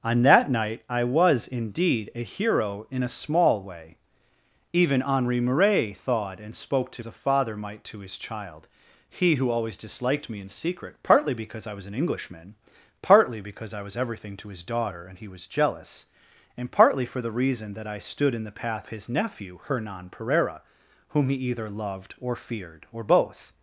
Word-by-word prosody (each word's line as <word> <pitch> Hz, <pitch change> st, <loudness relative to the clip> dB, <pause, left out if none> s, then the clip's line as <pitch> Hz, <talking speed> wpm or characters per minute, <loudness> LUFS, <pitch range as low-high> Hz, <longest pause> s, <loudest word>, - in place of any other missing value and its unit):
On 120 Hz, +1 st, +2 dB
that 140 Hz, +2 st, +9 dB
night 110 Hz, -3 st, -1 dB
I 120 Hz, 0 st, +1 dB
was 145 Hz, +1 st, +4 dB
indeed 120 Hz, -, -1 dB
a 120 Hz, -, -4 dB
hero 110 Hz, -, -1 dB
in 130 Hz, -1 st, -2 dB
a -, -, 0 dB
small 150 Hz, -, +3 dB
way. 85 Hz, -4 st, -15 dB, 0.8 s
Even 165 Hz, -7 st, +4 dB
Henri 130 Hz, -3 st, +1 dB
Marais 130 Hz, -, +3 dB
thawed 105 Hz, -2 st, -3 dB
and 110 Hz, +1 st, -12 dB
spoke 135 Hz, -2 st, -2 dB
to 120 Hz, -, -9 dB
a 115 Hz, -, -11 dB
father 135 Hz, -5 st, +1 dB
might 105 Hz, 0 st, -10 dB
to 105 Hz, -, -9 dB
his 95 Hz, -2 st, -9 dB
child, 100 Hz, -8 st, -9 dB, 0.4 s
he 175 Hz, -3 st, +3 dB
who 130 Hz, -3 st, +1 dB
always 115 Hz, -1 st, -2 dB
disliked 125 Hz, +5 st, -3 dB
me 105 Hz, -2 st, -7 dB
in 95 Hz, -, -13 dB
secret, 170 Hz, -, -5 dB
partly 275 Hz, -, +5 dB
because 110 Hz, 0 st, -9 dB
I 105 Hz, -, -6 dB
was 100 Hz, -2 st, -12 dB
an 100 Hz, -, -12 dB
Englishman, 100 Hz, -, -4 dB, 0.5 s
partly 110 Hz, -4 st, +7 dB
because 105 Hz, +2 st, -10 dB
I 100 Hz, -, -6 dB
was 100 Hz, +3 st, -10 dB
everything 115 Hz, -5 st, -5 dB
to 105 Hz, -, -12 dB
his 90 Hz, -4 st, -11 dB
daughter 105 Hz, -5 st, -4 dB
and 95 Hz, 0 st, -17 dB
he 105 Hz, -, -12 dB
was 90 Hz, -2 st, -13 dB
jealous, 95 Hz, -, -1 dB, 0.5 s
and 125 Hz, 0 st, -7 dB
partly 130 Hz, -2 st, +6 dB
for 125 Hz, +1 st, -6 dB
the 115 Hz, -1 st, -4 dB
reason 120 Hz, -4 st, -1 dB
that 110 Hz, -1 st, -9 dB
I 105 Hz, -1 st, -6 dB
stood 140 Hz, +7 st, 0 dB
in 110 Hz, -1 st, -5 dB
the 105 Hz, -, -10 dB
path 110 Hz, 0 st, -6 dB
his 110 Hz, -1 st, -9 dB
nephew, 120 Hz, -, -4 dB
Hernan 105 Hz, -9 st, -5 dB
Pereira, -, -, 0 dB, 0.5 s
whom 145 Hz, -3 st, +2 dB
he 135 Hz, -, +2 dB
either 120 Hz, -4 st, -4 dB
loved 100 Hz, -2 st, -7 dB
or 125 Hz, -1 st, -3 dB
feared, 90 Hz, -10 st, -9 dB
or 115 Hz, 0 st, -8 dB
both. -, -, +2 dB
115 Hz, 185 wpm, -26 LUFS, 100-130 Hz, 0.8 s, that